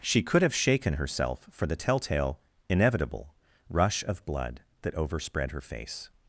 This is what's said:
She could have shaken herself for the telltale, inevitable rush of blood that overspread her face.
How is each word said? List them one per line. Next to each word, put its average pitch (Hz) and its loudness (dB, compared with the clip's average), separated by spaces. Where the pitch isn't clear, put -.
She - 2
could - 4
have 170 2
shaken 127 2
herself 67 -2
for - -4
the 78 -2
telltale, 71 0
inevitable 92 2
rush 90 2
of 92 -6
blood 64 -4
that - -4
overspread 76 -2
her 69 -8
face. - -12